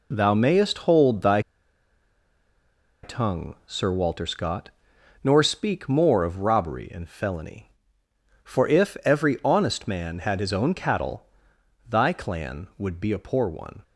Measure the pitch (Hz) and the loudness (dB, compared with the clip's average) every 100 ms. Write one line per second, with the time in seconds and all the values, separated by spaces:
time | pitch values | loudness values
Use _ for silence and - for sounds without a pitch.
0 | _ 104 101 104 123 185 202 - - 165 | _ 2 4 4 4 4 0 -2 4 6
1 | 135 107 98 104 - _ _ _ _ _ | 6 4 2 2 0 _ _ _ _ _
2 | _ _ _ _ _ _ _ _ _ _ | _ _ _ _ _ _ _ _ _ _
3 | - - 110 87 76 - _ - 101 92 | -14 -4 -2 -2 -8 -14 _ -4 -2 0
4 | 87 82 82 - 85 90 - _ _ _ | -2 -2 -8 -6 -6 -6 -10 _ _ _
5 | _ _ 135 147 147 - 214 190 - 139 | _ _ 4 4 4 -2 -4 -6 -2 2
6 | 170 107 85 92 101 110 82 62 - 90 | 4 2 0 -2 0 0 0 -10 -12 -14
7 | 85 - 104 85 80 - - _ _ _ | -14 -6 -4 -4 -10 -16 -20 _ _ _
8 | _ _ _ _ - - 123 156 202 - | _ _ _ _ -4 0 4 4 2 0
9 | - 147 156 120 135 185 151 - - 92 | 0 2 2 0 2 2 0 -4 -6 -4
10 | 85 87 104 98 98 98 139 190 - 101 | -4 -4 -4 -2 -2 0 -2 -2 -2 -2
11 | 65 - _ _ _ _ _ _ - 110 | -2 -8 _ _ _ _ _ _ -2 0
12 | 135 180 - 85 69 69 90 - 98 85 | 0 -2 -6 -6 -6 -10 -12 -6 -6 -4
13 | 107 98 - 131 107 80 - - _ | -4 -4 -2 -2 -2 -4 -14 -16 _